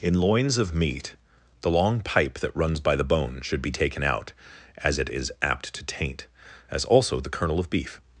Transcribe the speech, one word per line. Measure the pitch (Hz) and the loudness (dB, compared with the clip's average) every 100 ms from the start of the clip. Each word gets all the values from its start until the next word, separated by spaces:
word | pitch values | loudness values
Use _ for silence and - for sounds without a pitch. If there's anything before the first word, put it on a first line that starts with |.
In | 87 90 | 4 4
loins | 90 110 139 120 | 4 4 2 2
of | 98 | 0
meat, | 82 78 64 - - _ _ _ _ | 2 0 -2 -10 -18 _ _ _ _
the | 87 | 2
long | 85 98 117 | 4 4 0
pipe | - 98 69 - | 0 0 0 -2
that | - | -6
runs | - 80 76 | 0 0 2
by | 76 | 2
the | 71 | 0
bone | 69 80 64 64 | 2 2 0 -6
should | - 71 | -6 -4
be | 65 | -4
taken | 67 73 - | -2 -4 -2
out, | 71 58 - - - - - - | -2 -2 -8 -20 -20 -20 -20 -2
as | 76 69 | 0 0
it | 67 | -2
is | 65 65 - | -4 -6 -4
apt | 69 64 - | -4 -4 -6
to | - | -10
taint; | 71 - 71 67 - _ - - - | -10 -6 -6 -6 -16 _ -20 -20 -8
as | 73 | -6
also | - 123 - 69 | 6 6 6 -4
the | 71 | -4
kernel | - 85 80 | -2 0 0
of | 87 | 0
beef. | 92 76 - _ _ | -2 -4 -14 _ _